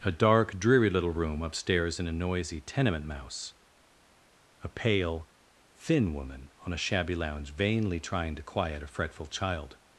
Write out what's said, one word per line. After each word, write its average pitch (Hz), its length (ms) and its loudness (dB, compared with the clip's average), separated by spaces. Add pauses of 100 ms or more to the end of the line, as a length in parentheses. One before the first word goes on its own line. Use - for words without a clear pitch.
A 101 80 2
dark 110 460 6
dreary 113 320 6
little 87 220 2
room 80 320 -2
upstairs 85 560 0
in 90 80 -2
a 82 40 -4
noisy 87 480 -2
tenement 87 460 0
mouse. 67 480 -10 (1080)
A - 40 -8
pale, 87 600 0 (480)
thin 113 400 0
woman 65 360 -10 (140)
on 87 80 -4
a 85 40 -4
shabby 90 360 0
lounge 76 400 -6
vainly 101 460 0
trying 82 360 -4
to 76 60 -12
quiet 80 420 -4
a 73 60 -12
fretful 80 380 -6
child. 80 500 -6 (240)